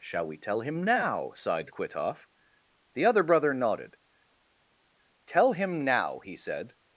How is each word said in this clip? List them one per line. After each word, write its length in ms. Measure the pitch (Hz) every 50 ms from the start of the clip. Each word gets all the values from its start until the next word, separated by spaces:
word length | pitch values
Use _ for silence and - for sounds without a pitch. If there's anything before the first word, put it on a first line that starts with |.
| -
"Shall 220 | - - 87 85
we 120 | 78 78
tell 240 | 76 - 104 104 113
him 220 | 117 143 160 165 180
now?" 480 | 214 240 233 240 180 113 85 67 - -
sighed 360 | - - 104 85 80 80 -
Kwitoff. 580 | - - 90 78 - 78 76 95 - - - _ _ _ _ _ _ _ _ _ _ _ _ _
The 140 | _ 123 165
other 160 | 226 233 208
brother 320 | 175 156 170 156 143 147 135
nodded. 420 | 127 123 113 98 82 - - - _ _ _ _ _ _ _ _ _ _ _ _ _ _ _ _ _ _ _ _ _ _ _ _ _ _
"Tell 260 | - - 170 233 262 214
him 320 | 160 196 185 175 160 139
now," 340 | 135 127 117 92 73 67 67
he 140 | - 98 87
said. 380 | - - - 76 73 - 131 _ _ _ _ _